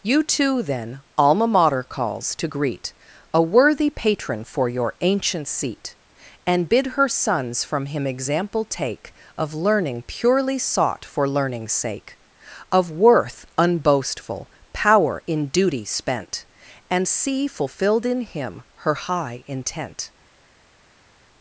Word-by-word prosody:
You 275 +9 +3
too, 270 -5 +2
then, 130 - -6
Alma 150 +10 +5
Mater 165 - +4
calls 120 -4 -4
to 165 - -3
greet 145 -5 -4 0.4
A 165 - +6
worthy 280 - +5
patron 210 - -2
for 125 +1 -1
your 120 -2 -3
ancient 180 -4 +1
seat; - - -5 0.5
And 180 -2 +1
bid 260 +2 +2
her 275 -1 +4
sons 135 - 0
from 145 -2 -3
him 140 -1 -4
example 150 - -2
take, 220 - -6 0.3
Of 155 -1 -4
learning 160 - 0
purely 265 - +1
sought 260 - 0
for 140 -3 -2
learning's 135 -6 -2
sake, - - -4 0.5
Of 185 -2 +3
worth 160 - +4
unboastful, 155 -5 +1 0.2
power 210 0 +4
in 155 -3 -2
duty 135 - 0
spent; - - -4 0.5
And 180 0 +1
see, 275 0 +1
fulfilled 205 - -1
in 250 0 0
him, 150 - -9 0.2
her 155 - +3
high 150 -7 -5
intent. 130 -2 -7
165 Hz, 125 wpm, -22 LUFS, 135-220 Hz, 0.5 s, A